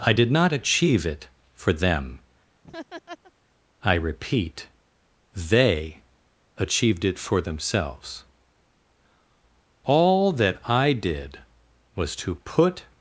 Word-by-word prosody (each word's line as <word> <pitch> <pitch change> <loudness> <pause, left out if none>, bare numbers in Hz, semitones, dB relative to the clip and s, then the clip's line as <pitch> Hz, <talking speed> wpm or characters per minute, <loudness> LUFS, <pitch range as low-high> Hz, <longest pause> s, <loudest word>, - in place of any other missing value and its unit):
I 115 - +5
did 120 +3 +3
not 165 +1 +4
achieve 135 - +2
it 75 -3 -7 0.3
for - - -1
them. 70 -8 -2 1.6
I 90 - +3
repeat, 80 -2 -4 0.7
they 85 -4 +1 0.5
achieved 110 -3 +1
it 95 -1 -1
for 95 -3 -1
themselves. 80 -3 -5 1.6
All 185 +7 +4
that 105 -8 +1
I 130 +5 +3
did 80 - -6 0.6
was - - -4
to - - -6
put 180 +3 0
105 Hz, 95 wpm, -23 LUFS, -, 1.6 s, I